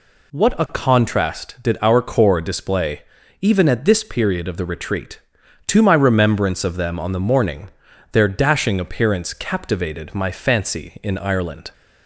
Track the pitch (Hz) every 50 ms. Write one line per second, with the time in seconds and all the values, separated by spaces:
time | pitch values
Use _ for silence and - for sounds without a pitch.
0 | _ _ _ _ _ _ - 143 196 240 - - 160 - - - - 135 127 123
1 | 117 - - 101 85 78 - - - - - - - 120 110 - 107 110 117 123
2 | 120 - - 127 110 101 92 82 82 98 87 - - - 95 92 85 76 73 -
3 | _ _ _ _ _ _ _ _ - 202 220 196 180 147 123 117 135 180 220 -
4 | - _ - 123 110 101 92 87 82 92 85 90 90 85 87 - - - 104 85
5 | - - - - _ _ _ _ _ _ _ _ _ - - 214 226 202 170 151
6 | 139 131 113 107 107 107 110 98 101 95 92 - - 92 82 90 87 85 85 85
7 | 80 90 95 90 92 107 131 135 113 85 71 73 98 98 _ _ _ _ - -
8 | _ _ - 113 107 101 98 - 135 143 151 139 - 120 101 92 87 - - -
9 | 117 110 101 90 85 - - _ - - - 180 - - 110 87 90 78 76 76
10 | 80 - - 101 95 92 87 - - 135 123 110 95 - - - - 90 - -
11 | - 104 95 92 92 98 95 92 90 85 71 - - - _ _ _ _ _ _
12 | _